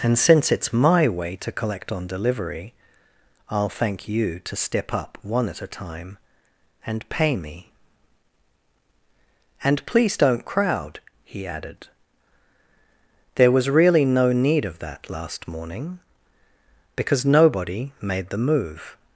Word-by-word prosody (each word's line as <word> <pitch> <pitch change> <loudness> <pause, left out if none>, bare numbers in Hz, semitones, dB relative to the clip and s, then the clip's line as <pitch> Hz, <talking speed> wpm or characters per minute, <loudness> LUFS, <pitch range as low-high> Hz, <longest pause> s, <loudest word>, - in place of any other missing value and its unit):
And 120 0 +3
since 160 +2 +6
it's 115 - 0
my 155 +7 +5
way 90 -4 -4
to - - -7
collect 105 -3 -6
on 90 -1 -6
delivery, 95 -1 -4 0.8
I'll 105 -1 -1
thank 100 -5 -4
you 105 -5 -2
to 90 - -9
step - - -3
up - - -5
one 115 +3 -1
at - - -10
a - - -8
time 90 0 -12 0.7
and 110 0 -6
pay 155 -3 +1
me.... 85 +1 -11 1.9
And 140 +1 +1
please 230 -4 +2
don't 125 -4 +3
crowd!" 180 - -2 0.2
he 95 - -10
added. 80 -4 -10 1.5
There 125 -1 +7
was 130 +1 +3
really 160 +1 +6
no 130 -1 +3
need 135 +2 +2
of 85 -4 -9
that - - -11
last - - -9
morning, 90 - -9 1.0
because 140 -1 0
nobody 140 - +3
made 95 -2 -4
the 100 - -5
move. 115 - -2
115 Hz, 130 wpm, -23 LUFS, 95-140 Hz, 1.9 s, There